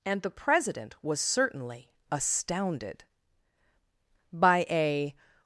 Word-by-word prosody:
And 195 0 -2
the 195 - -4
President 285 - 0
was 150 -1 -1
certainly 125 - -1 0.2
astounded. 165 - -2 1.3
By 175 0 +5
a 145 -3 0
160 Hz, 90 wpm, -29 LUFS, 145-195 Hz, 1.3 s, By